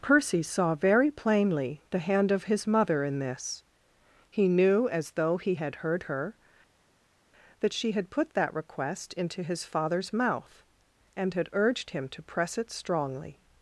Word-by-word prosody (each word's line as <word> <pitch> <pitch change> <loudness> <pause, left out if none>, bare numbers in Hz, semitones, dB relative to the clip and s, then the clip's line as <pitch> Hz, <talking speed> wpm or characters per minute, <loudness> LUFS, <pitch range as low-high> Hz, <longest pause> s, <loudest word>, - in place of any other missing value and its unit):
Percy 280 - +5
saw 165 +1 +1
very 205 - +5
plainly 200 - +1
the 185 - 0
hand 195 +2 +2
of 195 -2 +1
his 210 0 0
mother 215 -9 +3
in 140 -1 -2
this. 130 -1 -5 0.7
He 205 -3 +3
knew, 190 +6 +5
as 160 -2 -3
though 165 +1 +1
he 190 0 -1
had 155 -5 -4
heard 165 +2 -2
her, 155 +9 -5 1.3
that 215 -2 +2
she 225 0 -1
had 205 -4 -3
put 310 +2 -2
that - - +1
request 155 +2 -6
into 180 +1 -4
his 175 -1 -4
father's 175 +3 -2
mouth, 245 +3 -2 0.5
and 190 -1 -2
had 170 -2 -2
urged 225 +5 +1
him 135 -1 -5
to 165 - -13
press 170 +5 -3
it 230 0 -3
strongly. 145 -8 -4
180 Hz, 165 wpm, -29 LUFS, 160-210 Hz, 1.3 s, Percy